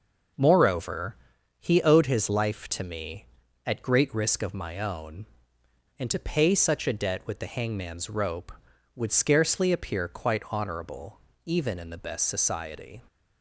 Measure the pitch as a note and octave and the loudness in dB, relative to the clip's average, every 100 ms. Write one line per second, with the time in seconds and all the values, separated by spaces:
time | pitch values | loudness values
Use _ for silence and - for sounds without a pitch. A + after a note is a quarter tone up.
0 | _ _ _ - C#3 F3+ A#2 F2 - E2 | _ _ _ 2 6 8 6 4 -4 -6
1 | F#2 - _ _ _ _ - E3+ D#3 D#3+ | -6 -10 _ _ _ _ 2 4 8 6
2 | C3+ A#2+ - G#2 G#2+ - - - F#2 E2 | 6 0 2 0 0 -2 -8 -8 -6 -8
3 | D#2+ D#2+ - _ _ _ - G#2+ - B2+ | -10 -12 -16 _ _ _ -6 -4 2 4
4 | C#3+ A2 G#2+ - G2+ G2 E2 F2 G#2 E2 | 4 0 -2 -2 -4 -6 -8 -6 -6 -6
5 | D#2 D#2+ G#2+ - _ _ _ _ _ _ | -10 -12 -16 -18 _ _ _ _ _ _
6 | B2+ - - D3+ D#3+ G3 - D3+ - G#2 | -4 -4 -2 2 4 4 2 0 -2 -2
7 | G2 F#2 - - G#2 - A#2 G#2 F2 E2+ | -2 -4 -6 -8 -6 -6 -4 -4 -6 -8
8 | F2 G#2+ G2 E2+ - - _ _ _ - | -8 -4 -2 -4 -10 -20 _ _ _ -6
9 | A2+ - - D3 D#3+ - F#3 F3 - G2 | -2 0 4 4 4 0 0 0 -2 -4
10 | F2 - A#2+ A2 - G#2+ G2+ E2 D#2 C2 | -4 -4 -2 -2 -2 -6 -4 -6 -8 -12
11 | E2+ - _ _ - E3+ C3 F2 E2 E2 | -12 -16 _ _ -4 -2 -2 -6 -8 -10
12 | E2 E2 - G#2 G2+ E2+ E2 C#2+ C#2 B2 | -8 -4 -4 -2 -2 -2 -6 -12 -14 -18
13 | - _ _ _ | -20 _ _ _